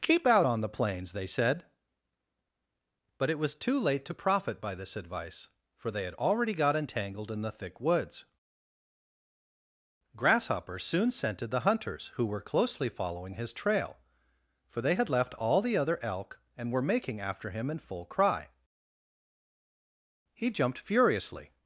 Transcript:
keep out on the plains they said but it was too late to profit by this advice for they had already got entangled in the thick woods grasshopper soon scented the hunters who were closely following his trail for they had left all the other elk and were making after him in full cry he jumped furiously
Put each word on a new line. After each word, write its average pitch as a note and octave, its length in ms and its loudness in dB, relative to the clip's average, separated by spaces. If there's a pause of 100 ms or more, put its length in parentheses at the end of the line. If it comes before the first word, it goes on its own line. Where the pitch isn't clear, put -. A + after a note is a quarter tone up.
keep E4+ 240 4
out G#3+ 220 8
on A#2 160 2
the G#2+ 140 -2
plains F#2 380 -2
they F#2+ 140 -4
said C3 380 2 (1500)
but C3+ 120 0
it D#3 100 0
was D3+ 140 0
too C4+ 260 0
late C#3 260 0
to E3 100 -8
profit F#3 460 0
by G2+ 140 -4
this F#2 200 -10
advice E2+ 540 -8 (260)
for - 160 -4
they G2+ 140 -2
had F2+ 100 -6
already G#3+ 400 0
got D3+ 240 2
entangled G#2+ 540 -4
in G#2+ 100 -4
the G#2+ 100 -2
thick - 300 -12
woods C#3 440 0 (1900)
grasshopper A2 640 2
soon G#3+ 320 2
scented A2+ 400 -2
the B2+ 160 0
hunters F#3+ 480 0
who A#2 120 2
were G#2 240 -4
closely D#3 380 0
following F2+ 460 -4
his A#2 180 -6
trail G3+ 460 -2 (680)
for - 140 -4
they C#3+ 140 2
had G#3 140 0
left B2+ 260 2
all B2 260 2
the A#3 160 0
other D3 260 0
elk G2 380 -6 (160)
and A#2+ 160 -4
were C3 200 2
making C3 280 -2
after G2 300 -6
him A2+ 180 -4
in D#3+ 100 -4
full F2 260 -8
cry F#3+ 440 2 (1800)
he A#3+ 180 -2
jumped B2+ 280 0
furiously B2 760 0 (120)